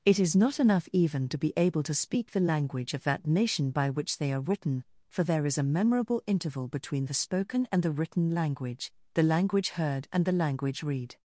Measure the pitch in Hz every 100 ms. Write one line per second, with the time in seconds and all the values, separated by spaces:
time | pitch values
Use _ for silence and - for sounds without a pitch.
0 | - 196 180 185 240 285 240 190 - 185
1 | 165 139 127 147 151 - 175 160 143 147
2 | - 254 226 196 175 156 139 127 123 143
3 | - 139 147 170 226 - 135 139 139 135
4 | - - 143 135 139 202 156 131 - -
5 | _ - 170 160 143 139 139 156 220 247
6 | 226 240 - 190 156 135 127 147 - 139
7 | 135 147 - 185 202 254 254 180 165 151
8 | 160 - 165 170 160 135 127 123 - -
9 | - - 160 165 190 196 - - 151 135
10 | - 175 170 180 156 135 139 135 147 139
11 | 123 - _